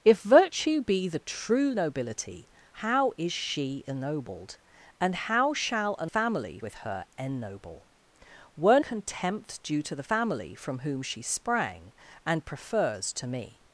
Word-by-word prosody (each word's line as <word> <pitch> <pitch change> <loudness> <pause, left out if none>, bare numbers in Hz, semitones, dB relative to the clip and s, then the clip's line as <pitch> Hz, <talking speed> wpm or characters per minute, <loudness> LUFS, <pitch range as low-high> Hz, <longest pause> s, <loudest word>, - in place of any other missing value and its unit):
If 225 -1 +8
virtue 310 - +7
be 190 -6 +1
the 155 -3 -4
true 260 - 0
nobility, 135 - -4 0.2
how 255 +3 +2
is 170 +1 -2
she 140 -4 -3
ennobled, 135 - -7 0.4
and 180 +1 +2
how 240 - +2
shall 210 -8 0
an 160 - -4
family 220 +4 -1
with - - -9
her - - -5 0.2
ennoble, 125 -7 -9 0.7
were 215 - +8
contempt 210 -5 -5
due 150 -1 -1
to 160 - -7
the 140 - -8
family 220 - -1
from 140 -3 -7
whom 135 -1 -4
she 115 -3 -5
sprang 115 - -2 0.3
and 160 -2 0
prefers - - -2
to 130 - -6
me! 125 -4 -8
175 Hz, 140 wpm, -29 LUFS, 135-225 Hz, 0.7 s, If